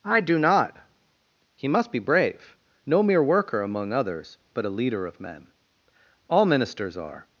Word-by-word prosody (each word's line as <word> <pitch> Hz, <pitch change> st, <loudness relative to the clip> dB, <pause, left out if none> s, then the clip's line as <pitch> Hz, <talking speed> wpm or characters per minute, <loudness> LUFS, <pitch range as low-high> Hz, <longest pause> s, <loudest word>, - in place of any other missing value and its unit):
"I 210 Hz, +3 st, +4 dB
do 170 Hz, -3 st, +1 dB
not."" 155 Hz, +1 st, +3 dB, 0.8 s
He 135 Hz, -, -7 dB
must 235 Hz, +12 st, +1 dB
be -, -, -2 dB
brave, 465 Hz, -2 st, 0 dB, 0.3 s
no -, -, +3 dB
mere 190 Hz, -6 st, +4 dB
worker 195 Hz, -, +1 dB
among 100 Hz, +1 st, -5 dB
others, 130 Hz, -12 st, -4 dB, 0.2 s
but 115 Hz, -, -4 dB
a -, -, -3 dB
leader 110 Hz, -1 st, -3 dB
of 85 Hz, -, -13 dB
men." -, -, -15 dB, 0.8 s
"All 210 Hz, -, +5 dB
ministers 105 Hz, -, -1 dB
are." 80 Hz, -4 st, -12 dB
135 Hz, 160 wpm, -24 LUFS, -, 0.8 s, All